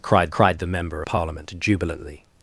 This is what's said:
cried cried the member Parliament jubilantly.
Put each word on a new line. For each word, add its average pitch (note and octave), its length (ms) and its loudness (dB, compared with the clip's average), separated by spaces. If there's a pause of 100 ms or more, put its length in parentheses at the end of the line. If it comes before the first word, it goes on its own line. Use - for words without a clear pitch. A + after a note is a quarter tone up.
cried F2 300 4
cried F2+ 280 4
the F2 100 -6
member E2+ 380 -4
Parliament D#2+ 560 -4
jubilantly. E2 640 -2 (180)